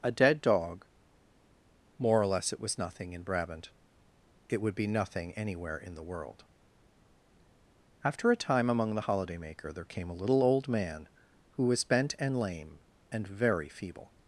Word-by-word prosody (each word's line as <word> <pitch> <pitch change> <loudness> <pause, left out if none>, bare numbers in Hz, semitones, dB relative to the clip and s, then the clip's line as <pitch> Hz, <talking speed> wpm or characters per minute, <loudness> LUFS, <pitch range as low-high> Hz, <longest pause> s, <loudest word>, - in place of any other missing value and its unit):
A 120 - +2
dead 135 +6 +6
dog 85 -5 +2 1.1
more 110 -1 +5
or 105 - +4
less 95 -2 +1
it - - -7
was - - -2
nothing 90 0 -7
in 85 - -10
Brabant: 85 -2 -4 0.8
it - - 0
would 110 0 -1
be 105 +2 -2
nothing 100 -5 -2
anywhere 90 -7 -5
in 90 - -13
the 80 - -14
world. 85 +2 -10 1.6
After 230 +12 +3
a - - +6
time, 130 - +2
among 115 -2 +2
the 105 - -1
holiday 95 -4 -1
maker, 80 -2 -11
there - - -10
came 90 -1 -9
a 85 - -8
little 130 +10 +3
old 135 +2 +4
man 90 -10 -3 0.4
who 130 - -1
was 125 0 +4
bent 130 +4 +3
and 135 -2 -1
lame, 80 -9 -5 0.3
and 110 -3 -5
very 100 -7 +1
feeble. - - -13
100 Hz, 170 wpm, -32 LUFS, 85-120 Hz, 1.6 s, dead